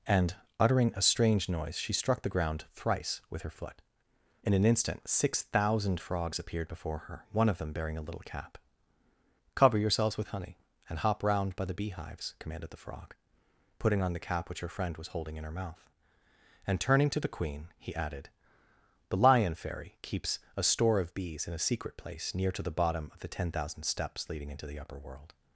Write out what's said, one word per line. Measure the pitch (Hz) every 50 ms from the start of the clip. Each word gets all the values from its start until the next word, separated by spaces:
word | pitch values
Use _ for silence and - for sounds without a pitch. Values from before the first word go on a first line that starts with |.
| _
And, | - 104 95 90 85 - - _ _ _ -
uttering | 110 113 131 127 120 113 -
a | 98
strange | - - - - 117 113 110 98 -
noise, | - 90 82 78 80 -
she | - - - -
struck | - - - 127 - -
the | 98
ground | - 92 85 78 78 78 - - _
thrice | - - 113 - - - - - - _ _
with | - 85 -
her | 82
foot. | - - - - - - _ _ _ _ _ _ _ _ _ _ _ _ -
In | 104 101
an | 95 98
instant | 113 120 - - - - - _
six | - - - - 139 - - -
thousand | _ - 107 104 104 110 110 98 101 92 85
frogs | - - 92 87 85 82 80 -
appeared | 82 - - 82 82
before | - 80 - - 82 78 78
her, | - - - - - _
one | - 107 113 110
of | 95 -
them | 80 78
bearing | 76 82 80 78 78
a | 80 78
little | 78 - - -
cap. | - - 73 69 - _ - _ _ _ _ _ _ _ _ _ _ _ _ _ _ _ _ _ _ _
'Cover | - 139 127 110
yourselves | 104 104 107 - - 107 107 -
with | - 104 -
honey, | - 98 90 - - _ _ _ _ _ _ -
and | 85 82
hop | - 110 104 -
round | - 104 104 101 98 95 90
by | - 95
the | 92 87
beehives,' | - 104 107 92 - 80 82 80 - - - - _
commanded | - 78 78 82 80 80
the | -
frog, | - - - - - 80 - - _ _ _ _ _ _ _ _ _ _ _ _
putting | _ - 110 104 98
on | 95 90 87
the | 85
cap | - - 92 85 85 -
which | - -
her | - 85
friend | - - 92 87 80
was | 80 80 -
holding | - 85 80 78 78
in | 78 78
her | 78
mouth. | 80 90 95 82 80 _ _ _ _ _ _ _ _ _ _ _ _ _ _ _ _ _ -
And | - 95 90
turning | - - 135 135 143 143
to | - 85
the | 76
queen, | 80 - - 87 78 71 73 76 - _
he | _ - - 85
added: | 82 80 76 73 69 - - _ _ _ _ _ _ _ _ _ _ _ _ _ _ _ _
'The | -
Lion | 92 113 131 131 123 104 87 80
Fairy | - - 82 - 76 73 82 _ _
keeps | - - - 92 - - - - _ _ _
a | 98 92
store | - - - 117 113 110 101
of | 90 85 _
bees | 98 92 85 78 73 -
in | - 85
a | 82
secret | - - 120 - - - -
place | - - 85 85 80 - - -
near | 90 95 95
to | 92 - 82
the | 85
bottom | 82 - 87 82 82 82 76 76 -
of | -
the | -
ten | - - - 90 87
thousand | - - 73 76 - 76 76
steps | - - - 82 - _ - - -
leading | 85 76 71 73
into | 69 65 -
the | 71 73 73
upper | - - -
world. | 71 71 - 65 67 71 - - _ _ _ _